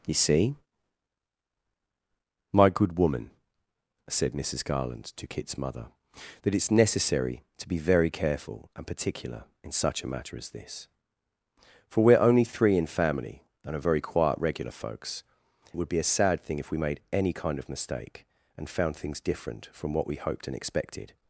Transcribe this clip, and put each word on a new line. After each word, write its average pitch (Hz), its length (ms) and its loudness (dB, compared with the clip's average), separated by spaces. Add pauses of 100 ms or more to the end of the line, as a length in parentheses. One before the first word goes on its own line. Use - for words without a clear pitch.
'You 78 80 -2
see, 95 400 2 (2000)
my 98 200 10
good 90 260 2
woman,' 71 340 2 (760)
said 65 240 -2
Missus 69 300 -6
Garland 64 420 -4 (100)
to - 120 -12
Kit's - 320 -8
mother, 65 300 -8 (520)
'that 98 120 2
it's - 180 0
necessary 73 720 2 (140)
to - 100 -16
be 87 100 -2
very 82 320 4
careful 73 680 -4
and - 120 -12
particular - 560 -8 (180)
in 73 100 -14
such - 300 -2
a 64 60 -8
matter 64 300 -8
as - 120 -14
this, - 380 -16 (1000)
for - 140 2
we're 117 240 8
only 120 200 6
three 101 320 4
in 82 80 2
family, 71 580 -2 (220)
and 76 100 -6
are 71 100 -6
very 78 140 2
quiet 78 400 2
regular 73 320 -4
folks, - 500 -10 (500)
it - 60 -8
would 85 120 -2
be 82 100 0
a - 140 0
sad 95 300 2
thing 76 160 -4
if 69 100 -10
we 82 80 -4
made 76 240 -2 (100)
any 95 220 0
kind 78 240 -4
of 65 120 -10
mistake, - 580 -10 (300)
and 78 120 -10
found 80 260 -2
things 76 240 -8
different - 540 -6
from 76 220 -6
what 78 120 0
we 73 100 -6
hoped - 300 -6
and 65 80 -6
expected. - 580 -8 (160)